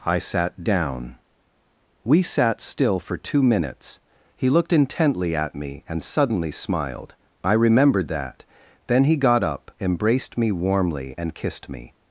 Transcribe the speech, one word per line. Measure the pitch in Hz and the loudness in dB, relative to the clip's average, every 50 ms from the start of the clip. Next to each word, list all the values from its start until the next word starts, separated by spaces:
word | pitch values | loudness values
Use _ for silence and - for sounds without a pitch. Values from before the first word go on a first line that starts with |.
| - | 0
I | 85 87 | 0 -2
sat | 90 - - - 92 87 90 _ - 85 | 0 -2 -2 -2 0 0 -2 _ -4 -2
down. | 110 101 90 80 71 65 62 62 62 64 - _ _ _ _ _ _ _ _ _ _ _ _ _ _ _ _ _ | 0 2 2 2 0 -2 -6 -8 -10 -14 -18 _ _ _ _ _ _ _ _ _ _ _ _ _ _ _ _ _
We | 113 139 185 180 | 2 2 2 2
sat | - - - 127 113 113 - | 0 0 2 2 2 0 -2
still | - - - - 139 117 95 90 | -8 -10 -2 0 0 2 2 0
for | - - 87 | -2 -4 -8
two | 80 - - - 143 135 | -8 -6 -2 0 2 4
minutes; | 123 113 98 78 65 - _ - - - - _ _ _ _ _ _ _ | 4 4 2 0 -2 -8 _ -16 -18 -18 -20 _ _ _ _ _ _ _
he | _ 131 127 | _ 0 2
looked | 135 165 165 - 180 | 2 2 2 4 2
intently | 151 139 - - - 165 147 117 90 90 85 80 | 2 2 2 0 0 0 0 2 0 -2 -2 0
at | 76 78 73 - | -2 -4 -4 -6
me | 73 73 69 69 71 _ | -8 -8 -8 -10 -12 _
and | - 82 82 | -6 -6 -6
suddenly | - - - 156 143 120 117 90 85 78 | -6 -4 0 0 0 0 0 -2 -2 -4
smiled, | - - - - 92 80 73 67 62 50 55 - - _ _ _ _ _ - | -6 -6 -4 -2 -2 -2 -2 -4 -6 -10 -12 -16 -20 _ _ _ _ _ 0
I | 92 107 | 0 2
remembered | 113 117 113 113 127 143 147 113 98 85 | 4 4 4 6 6 6 4 4 2 -2
that, | - 82 73 69 64 - _ - _ _ - - - _ _ _ | -2 -4 -6 -6 -8 -12 _ -20 _ _ -20 -20 -20 _ _ _
then | - 120 127 139 | 0 2 2 4
he | 147 160 | 2 2
got | 143 131 123 120 117 104 | 2 4 2 4 4 2
up, | 80 71 - _ - _ _ | 0 -2 -4 _ -18 _ _
embraced | 101 92 90 80 104 110 123 131 - - - 120 | -2 -2 0 2 2 2 2 0 -2 -6 -4 -2
me | 117 110 | 0 0
warmly | 98 85 87 95 98 98 92 87 78 69 67 67 - - | 0 0 0 2 2 2 2 0 -2 -4 -8 -10 -8 -6
and | 85 82 - | -6 -6 -6
kissed | - - 92 - - - - | -4 -6 -6 -6 -8 -12 -12
me. | 67 60 58 55 _ _ _ _ | -12 -12 -12 -16 _ _ _ _